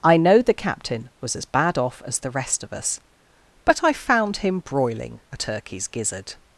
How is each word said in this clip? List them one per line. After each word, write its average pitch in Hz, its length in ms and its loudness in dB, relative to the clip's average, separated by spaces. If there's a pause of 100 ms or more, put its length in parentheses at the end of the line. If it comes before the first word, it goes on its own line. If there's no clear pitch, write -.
I 165 140 8
know 180 240 8
the 240 120 2
captain 127 560 -6 (120)
was 123 140 -6
as - 100 -10
bad 160 320 0
off 127 280 -4
as - 140 -6
the 131 120 -6
rest 127 320 -4
of - 100 -14
us, - 260 -6 (640)
but - 180 4
I 320 100 4
found 220 440 0
him 185 220 0
broiling 120 600 -2 (120)
a 123 60 -14
turkey's 101 540 -8
gizzard. 101 460 -8 (220)